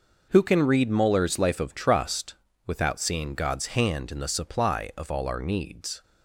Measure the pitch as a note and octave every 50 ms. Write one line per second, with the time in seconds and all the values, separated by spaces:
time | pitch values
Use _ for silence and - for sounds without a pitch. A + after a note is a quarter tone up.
0 | _ _ _ _ _ _ - F#3+ G3 - G3 E3+ D3+ C3 C3+ C3 B2+ A2+ G#2+ G#2+
1 | A2 A2 G#2 F#2+ F2+ E2 - - F#2+ F2+ E2+ - D#2+ C#2 - - - C3 A#2 D#2
2 | - - - - - - - _ _ _ _ _ _ - E2 - E2 C#2+ - -
3 | - - F2 D#2+ D2+ C#2+ C#2 - E2 C#2 C2+ C2+ - - - B2 A#2+ G#2 D#2+ C#2+
4 | B1+ A#1+ C#2+ C#2 C#2 C#2 - - E2+ - - - A#2 G#2+ C#2+ G#1+ G#1+ - - -
5 | - - D2+ C2+ C2+ C2 B1 B1 C2+ E2 G2+ G2 D2+ - - - - - - -
6 | _ _ _ _